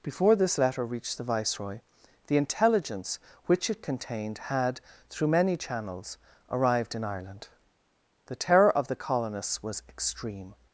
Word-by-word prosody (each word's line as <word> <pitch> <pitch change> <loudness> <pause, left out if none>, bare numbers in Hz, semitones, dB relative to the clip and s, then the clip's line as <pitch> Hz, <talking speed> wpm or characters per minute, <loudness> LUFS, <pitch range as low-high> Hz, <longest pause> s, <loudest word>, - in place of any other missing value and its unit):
Before 190 +9 +5
this 190 -5 +2
letter 130 -3 +1
reached 120 0 -5
the 120 - -7
viceroy 110 -3 -2 0.5
the 145 - +4
intelligence 145 - +2 0.3
which 180 +5 +3
it 220 - -4
contained 115 -6 -6
had, 130 -2 -2 0.3
through 155 - -2
many 175 +4 +4
channels, 105 - -7 0.3
arrived 120 -3 +1
in 115 - -5
Ireland. 100 -1 -8 0.8
The - - -9
terror 185 +4 +7
of 145 -3 +1
the 130 - -3
colonists 115 -8 -3
was 110 -2 -5
extreme. 100 -4 -5
125 Hz, 140 wpm, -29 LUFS, 110-150 Hz, 0.8 s, terror